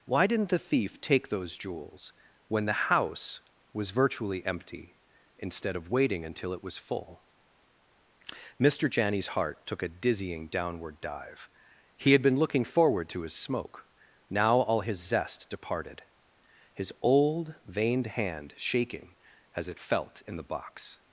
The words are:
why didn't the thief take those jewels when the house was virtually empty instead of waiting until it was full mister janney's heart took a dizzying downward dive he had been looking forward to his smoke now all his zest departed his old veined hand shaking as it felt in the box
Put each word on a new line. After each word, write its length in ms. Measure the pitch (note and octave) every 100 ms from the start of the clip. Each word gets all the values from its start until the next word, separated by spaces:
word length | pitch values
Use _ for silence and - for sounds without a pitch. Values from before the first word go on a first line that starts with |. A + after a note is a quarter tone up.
why 200 | - C3
didn't 240 | F#3+ A3+ G3+
the 100 | F3
thief 400 | - C#3 G2 -
take 300 | - C3+ -
those 280 | G2+ F2 -
jewels 540 | G2 E2 C#2+ - - _ - _ _
when 180 | G#2+
the 240 | G#2+ G#2 -
house 520 | E3+ F2+ E2+ - - _ _ _
was 200 | G#2+ G2
virtually 520 | G#2+ C3 - G#2 F#2+
empty 540 | F#2+ F2 - D#2 E2 _ _ _ _ -
instead 380 | G2 - G2+
of 160 | F2+ E2
waiting 340 | B2 C3+ F2+
until 280 | D#2+ E2 F2+
it 100 | F2+
was 160 | F#2+ -
full 460 | - B2 - F2 _ _ _ _ _ _ _ _ _ _ - - - _
mister 300 | C3+ - C#3
janney's 480 | B2 G#2 G2+ - -
heart 300 | D#2+ - -
took 160 | G2
a 60 | F2+
dizzying 580 | F2 B2 G#2+ F#2+ E2 D#2+
downward 540 | F2+ F2 E2+ E2 D2+
dive 480 | D#2 C#2+ - - - _ - - _
he 180 | _ C#3
had 100 | C3+
been 140 | C3+ C3
looking 260 | D#3 C#3
forward 460 | A#2 - D#3+ G#2 E2
to 120 | F2+
his 140 | E2
smoke 520 | - - B2+ - - - _ - _ _
now 320 | G2+ A2 B2
all 200 | G#2+ A2+
his 180 | G2 F#2+
zest 500 | - A2 - - -
departed 540 | G2 - F2 C#2+ C2+ - _ _ _ _ - _
his 200 | - F#2+ -
old 540 | B2 C3+ D3 D#3+ D#3 - -
veined 400 | F#2+ A2+ B2+ A#2
hand 480 | A2 G2 D#2 D2 -
shaking 580 | - B2 A#2+ - - _ - - _
as 120 | - E2
it 140 | E2+
felt 400 | - G#2 C#2 - -
in 100 | E2+
the 60 |
box 560 | D2 D2+ - - - - _